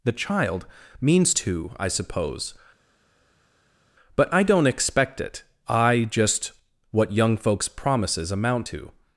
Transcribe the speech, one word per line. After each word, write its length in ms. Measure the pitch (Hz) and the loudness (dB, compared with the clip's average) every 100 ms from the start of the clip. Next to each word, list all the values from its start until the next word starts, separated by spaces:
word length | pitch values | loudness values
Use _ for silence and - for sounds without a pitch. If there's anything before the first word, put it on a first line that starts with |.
The 80 | 123 | -4
child 540 | 117 - 202 113 90 - - - - | -4 -4 -2 -2 -4 -10 -20 -20 -4
means 340 | 131 180 180 | 2 4 4
to, 400 | - - 85 - - | 0 -2 -4 -6 -6
I 120 | 98 | -6
suppose, 640 | - 92 95 78 64 - - _ _ _ _ _ _ _ _ _ _ _ _ _ _ _ - | -4 -6 -4 -4 -6 -12 -14 _ _ _ _ _ _ _ _ _ _ _ _ _ _ _ 0
but 160 | - | 2
I 80 | 180 | 4
don't 240 | 196 190 139 | 4 6 4
expect 540 | - - - 131 - | 2 -2 0 -2 -4
it. 240 | - - _ _ - | -10 -10 _ _ -2
I 380 | 117 117 120 113 | 2 4 2 0
just 420 | 113 107 - - _ _ _ _ | 2 2 0 -6 _ _ _ _
what 240 | 110 107 | 0 2
young 240 | 104 113 110 | 2 2 2
folks' 320 | 113 101 - | 0 -2 -4
promises 640 | - 143 131 92 - 80 | -4 -2 0 -2 -4 -4
amount 360 | 98 117 123 - | -2 -2 -2 -6
to. 260 | 76 65 _ _ | -12 -14 _ _